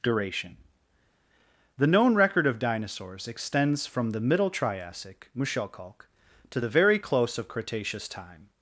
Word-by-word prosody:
Duration. 110 -6 -2 1.2
The 140 - +3
known 220 +8 +6
record 195 -6 +5
of 125 -5 0
dinosaurs 105 -5 -5
extends 145 +5 -1
from 120 -3 -3
the 110 0 -4
Middle 170 - +2
Triassic 95 - -6
(Muschelkalk) 135 0 -6 0.4
to 130 - -4
the 120 -2 -2
very 195 - +6
close 120 - 0
of 115 - -7
Cretaceous 110 -2 -6
time. 90 -2 -15
120 Hz, 130 wpm, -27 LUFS, 105-145 Hz, 1.2 s, known